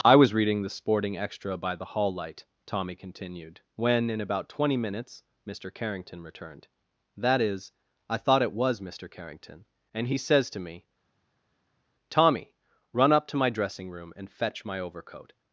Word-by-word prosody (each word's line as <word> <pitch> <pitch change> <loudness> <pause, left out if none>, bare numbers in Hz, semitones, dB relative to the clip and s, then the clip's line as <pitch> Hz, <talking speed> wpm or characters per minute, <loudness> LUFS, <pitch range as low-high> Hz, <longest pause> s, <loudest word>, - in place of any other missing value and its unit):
"I - - +11
was 140 -5 +9
reading 105 -2 +2
the 95 - -5
sporting 105 0 -1
extra 100 -2 -6
by 90 0 -3
the - - -12
hall 105 -2 +1
light," 90 -1 -10 0.2
Tommy 95 -3 -4
continued, 90 -3 -13
"when, 120 0 +2
in 110 -1 -3
about 100 -2 -3
twenty 150 -2 +1
minutes, 115 -1 -5 0.2
Mister - - -10
Carrington 95 -5 -8
returned 80 -1 -16 0.5
that 130 +1 +3
is, 100 -3 -2 0.4
I - - 0
thought 135 0 +4
it 125 - 0
was 125 +1 0
Mister 95 -3 -12
Carrington - - -16 0.3
and 115 +2 -3
he 135 +1 0
says 135 -1 +3
to 105 - -8
me, 85 -1 -12 1.2
'Tommy, - - +4 0.4
run 135 +5 +5
up 150 0 +4
to 145 - -5
my 130 -2 +4
dressing 100 -4 -4
room 85 -1 -13
and 100 0 -12
fetch 100 - -5
my 95 -2 -5
overcoat.' 90 -2 -12
105 Hz, 170 wpm, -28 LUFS, 95-120 Hz, 1.2 s, I